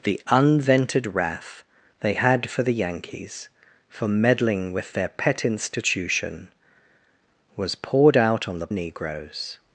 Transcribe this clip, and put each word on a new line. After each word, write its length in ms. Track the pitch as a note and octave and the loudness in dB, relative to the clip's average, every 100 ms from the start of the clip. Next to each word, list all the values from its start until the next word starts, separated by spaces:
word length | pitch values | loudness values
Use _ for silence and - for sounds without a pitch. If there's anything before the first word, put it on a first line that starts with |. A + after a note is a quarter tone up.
The 160 | G#2 F#2+ - | -2 -4 2
unvented 840 | B2+ C#3+ D3+ C3+ C3 C3 C3+ A#2 | 4 6 4 4 4 4 -2 0
wrath 500 | F#2 E2+ E2+ - - _ _ _ _ | -2 -2 -4 -14 -20 _ _ _ _
they 140 | G#2+ | -2
had 360 | G2 B2 B2+ A#2+ | 2 2 2 0
for 140 | - | -2
the 100 | B2 | 0
Yankees, 760 | A#2 F2+ F2 - - G2 - - _ _ _ _ | 0 -2 -4 -10 -14 -14 -14 -18 _ _ _ _
for 200 | - G#2+ | -6 -2
meddling 680 | G#2 A#2 B2 A2+ G2 F#2 | 2 4 4 2 0 -2
with 200 | F#2 - | -6 -6
their 160 | G2+ F#2 | -4 -4
pet 360 | - D3+ C#3 | -2 -2 0
institution, 1040 | B2 G#2+ - - - - F2 - E2+ E2 F#2 _ _ _ _ _ _ _ _ _ _ | -2 -2 -6 -4 -4 -4 -2 -4 -4 -10 -16 _ _ _ _ _ _ _ _ _ _
was 200 | - F#2 | -6 -6
poured 420 | - - C3+ D3 C3 | -6 -2 6 6 6
out 300 | A2+ A2+ - | 4 0 -4
on 100 | F2 | -6
the 120 | E2 | -4
Negroes. 880 | G2+ E2+ - D#2+ D2+ D2+ - - - _ | -4 -6 -8 -8 -8 -12 -14 -16 -16 _